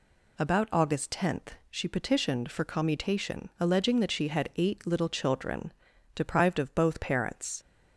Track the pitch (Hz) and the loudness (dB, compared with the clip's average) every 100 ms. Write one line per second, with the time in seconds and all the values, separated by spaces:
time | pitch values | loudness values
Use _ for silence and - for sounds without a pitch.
0 | _ _ _ - 156 185 - 165 151 147 | _ _ _ -6 0 2 2 2 2 0
1 | - - 185 - - - _ - 175 180 | -2 -2 -2 -2 -8 -20 _ -6 -4 -4
2 | - 269 - 127 120 - 156 - 160 151 | 0 0 2 -2 -4 -4 -4 0 0 0
3 | - 196 - - - _ 175 185 190 247 | -2 -2 -4 -8 -10 _ 2 4 4 2
4 | 196 - 151 151 139 - 185 208 - 170 | 2 0 0 0 -2 0 0 0 -2 0
5 | 165 - 139 131 - 65 - - _ _ | 0 0 0 0 -2 -6 -8 -14 _ _
6 | _ - - - 180 180 135 - 165 - | _ -6 0 4 4 2 -2 2 2 0
7 | - 131 113 - - - _ _ _ | -2 0 0 -6 -10 -10 _ _ _